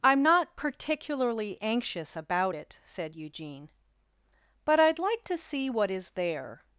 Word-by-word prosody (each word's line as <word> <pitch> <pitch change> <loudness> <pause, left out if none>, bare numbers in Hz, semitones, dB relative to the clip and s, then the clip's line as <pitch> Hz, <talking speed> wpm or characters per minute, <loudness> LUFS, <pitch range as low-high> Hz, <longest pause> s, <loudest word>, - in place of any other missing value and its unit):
"I'm 275 +1 +7
not 330 +2 +5
particularly 270 -7 -2
anxious 215 -8 -2
about 180 +3 0
it," 150 - -12
said 160 -4 -9
Eugene, 155 -2 -12 0.9
"but 310 +1 +5
I'd 320 +1 +7
like 435 +5 -1
to 360 -4 -3
see 285 -4 -4
what 215 -5 +1
is 185 -2 -6
there." 175 -3 -5
225 Hz, 140 wpm, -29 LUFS, -, 0.9 s, I'm